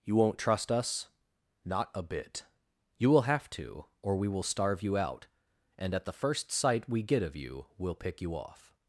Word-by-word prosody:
"You 105 Hz, -, -1 dB
won't 110 Hz, -1 st, +6 dB
trust 110 Hz, 0 st, +2 dB
us?" 120 Hz, +1 st, 0 dB, 0.5 s
"Not -, -, -2 dB
a -, -, -4 dB
bit." -, -, -7 dB, 0.5 s
"You 125 Hz, -, +5 dB
will 150 Hz, -2 st, +9 dB
have 145 Hz, +3 st, +1 dB
to, -, -, -10 dB, 0.2 s
or 100 Hz, 0 st, +1 dB
we 100 Hz, +1 st, 0 dB
will 95 Hz, -2 st, -2 dB
starve 100 Hz, -2 st, +1 dB
you 100 Hz, -1 st, +1 dB
out. 100 Hz, -, -3 dB, 0.5 s
And 95 Hz, 0 st, -4 dB
at 95 Hz, -, -1 dB
the 90 Hz, -, -6 dB
first 140 Hz, +7 st, -1 dB
sight 115 Hz, 0 st, +3 dB
we 115 Hz, -2 st, +1 dB
get 105 Hz, -, +2 dB
of 80 Hz, -5 st, -6 dB
you 70 Hz, -1 st, -10 dB
we'll 90 Hz, -3 st, -4 dB
pick 90 Hz, 0 st, -7 dB
you 85 Hz, -2 st, -4 dB
off." -, -, -11 dB
100 Hz, 205 wpm, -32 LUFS, 95-115 Hz, 0.5 s, will